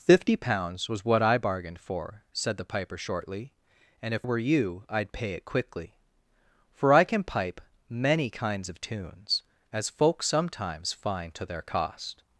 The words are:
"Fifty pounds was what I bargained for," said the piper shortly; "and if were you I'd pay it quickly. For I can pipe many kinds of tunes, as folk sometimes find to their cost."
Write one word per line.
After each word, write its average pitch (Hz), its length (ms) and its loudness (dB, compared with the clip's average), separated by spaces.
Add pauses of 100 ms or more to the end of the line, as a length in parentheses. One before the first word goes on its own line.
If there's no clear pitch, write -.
"Fifty 190 320 8
pounds 95 540 -4
was 107 160 -4
what 113 160 6
I 113 160 4
bargained 90 420 -4
for," 90 440 -8 (100)
said 110 240 -4
the 95 80 -8
piper 92 320 -6
shortly; 98 560 -8 (480)
"and 113 140 -4
if 110 120 -4
were 123 160 -2
you 113 540 0
I'd 107 200 -2
pay 104 220 -4
it - 100 -8
quickly. - 520 -4 (800)
For 139 180 6
I 160 100 10
can 208 200 0
pipe 95 380 -4 (280)
many 135 400 0
kinds 101 400 -4
of 87 100 -12
tunes, 98 600 -6 (320)
as 110 160 -4
folk 160 320 4
sometimes 104 720 -2
find 90 400 -6
to 95 140 -8
their 82 160 -8
cost." - 600 -4 (160)